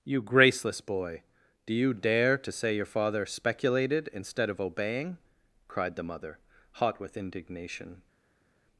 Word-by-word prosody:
"You 135 -1 -1
graceless 130 +3 +6
boy! 90 -4 -5 0.5
Do 110 - -1
you 130 +2 +3
dare 120 +3 +4
to 135 - -7
say 110 -2 -1
your 105 -1 -3
father 105 -2 -1
speculated 130 +6 0
instead 100 +2 -3
of 100 - -6
obeying?" 110 - -4 0.5
cried - - -4
the - - -7
mother, 85 -2 -10 0.3
hot - - -1
with - - -12
indignation. 90 -1 -10
110 Hz, 135 wpm, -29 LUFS, 95-130 Hz, 0.5 s, graceless